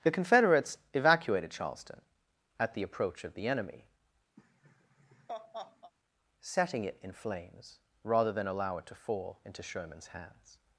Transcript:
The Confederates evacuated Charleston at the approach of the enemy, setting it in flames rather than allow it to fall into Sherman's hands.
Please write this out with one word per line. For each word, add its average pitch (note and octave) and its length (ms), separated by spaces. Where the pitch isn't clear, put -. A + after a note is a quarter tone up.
The D#3+ 80
Confederates F3+ 680
evacuated C3 560
Charleston - 500
at A#2 140
the G#2+ 80
approach F#2+ 420
of E2+ 120
the G2+ 120
enemy, G2+ 380
setting E3+ 420
it - 200
in F#2 100
flames F#2+ 720
rather A2 300
than G2 140
allow F#2+ 320
it - 80
to F#2+ 80
fall F#2 480
into G2 200
Sherman's E2 440
hands. - 520